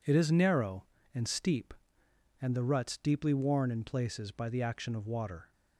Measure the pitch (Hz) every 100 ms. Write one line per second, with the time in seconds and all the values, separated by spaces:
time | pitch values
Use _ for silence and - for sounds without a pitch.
0 | - 147 156 165 190 160 104 95 - _
1 | _ 127 113 - - 131 - - _ _
2 | _ _ _ _ 127 123 123 139 120 -
3 | 151 147 151 139 135 143 127 113 113 131
4 | 120 - 101 - 117 123 117 117 - 113
5 | 104 117 107 85 - _ _